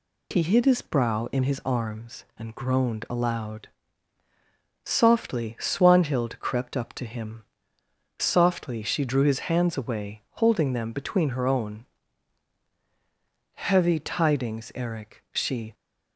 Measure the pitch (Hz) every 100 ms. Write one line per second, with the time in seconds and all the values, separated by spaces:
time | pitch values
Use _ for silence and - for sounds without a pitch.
0 | _ _ _ 175 160 226 254 247 - 143
1 | 117 110 117 131 131 135 - 123 113 107
2 | 117 - - - 110 110 127 131 127 110
3 | - 120 120 117 107 107 - _ _ _
4 | _ _ _ _ _ _ _ _ - -
5 | 233 233 - 123 113 107 - - 180 180
6 | 151 135 117 - - 123 123 127 123 -
7 | 117 117 110 113 _ _ _ _ _ _
8 | _ _ - 180 175 - - 117 104 -
9 | 131 131 143 139 - 165 175 143 120 110
10 | 104 107 _ - 226 214 139 123 113 117
11 | - 190 151 123 127 135 107 107 - _
12 | _ _ _ _ _ _ _ _ _ _
13 | _ _ _ _ _ - - 190 170 170
14 | - - 160 143 120 110 - - 120 113
15 | 104 - _ - - 127 110 - _ _
16 | _